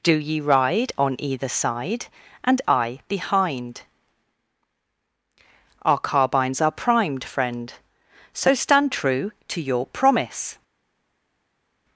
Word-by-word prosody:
Do 165 -2 +5
ye 155 0 -2
ride 145 - +2
on 140 -1 +1
either 135 -2 -4
side, 150 - -2 0.4
and 260 +1 +3
I 120 +4 +1
behind! 175 -11 -2 2.0
Our - - +3
carbines 130 -1 +1
are 155 -1 +3
primed, 210 - 0
friend, 120 -2 -4 0.6
so 270 - +3
stand 280 +1 +4
true 135 - -1 0.2
to 170 - -4
your 130 -4 -2
promise! 270 - 0
145 Hz, 100 wpm, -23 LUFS, 130-200 Hz, 2.0 s, Do